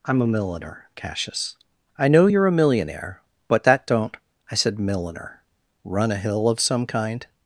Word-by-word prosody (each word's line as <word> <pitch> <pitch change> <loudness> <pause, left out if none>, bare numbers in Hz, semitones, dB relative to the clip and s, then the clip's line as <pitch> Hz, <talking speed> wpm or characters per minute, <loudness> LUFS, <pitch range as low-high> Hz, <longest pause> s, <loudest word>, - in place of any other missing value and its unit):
I'm 130 -2 +1
a 120 - +1
milliner, 90 -8 -5
Cassius." - - -6 0.4
"I 135 - +2
know 160 +6 +7
you're 195 -1 +4
a - - +3
millionaire, 95 - 0 0.3
but - - +2
that 130 +1 +5
don't," 115 -3 -1 0.3
"I - - -7
said 105 - +1
milliner." 95 -5 -6 0.4
"Run 100 +3 -1
a 100 - -2
hill 105 +2 -1
of 115 0 0
some 125 -1 +1
kind?" 115 +1 -5
110 Hz, 170 wpm, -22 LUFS, 100-130 Hz, 0.4 s, know